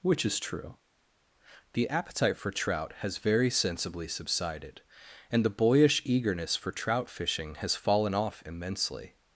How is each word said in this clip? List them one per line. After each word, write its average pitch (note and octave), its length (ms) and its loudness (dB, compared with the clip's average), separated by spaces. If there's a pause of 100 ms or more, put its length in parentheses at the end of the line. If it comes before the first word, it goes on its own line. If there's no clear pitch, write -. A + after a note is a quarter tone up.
Which - 240 2
is - 140 0
true. - 380 -8 (960)
The A#2 160 2
appetite C3 460 0
for - 160 -4
trout E2 460 -2
has G2 200 -4
very A2+ 320 4
sensibly E2+ 580 -2
subsided, - 720 -6 (500)
and A2+ 140 4
the A2 40 4
boyish B2+ 560 6
eagerness G#2+ 500 0
for - 160 -6
trout A#2+ 380 -2
fishing D#2+ 460 -4
has - 200 -2
fallen G#2 380 2
off G#2+ 320 -2
immensely. E2+ 720 -6 (200)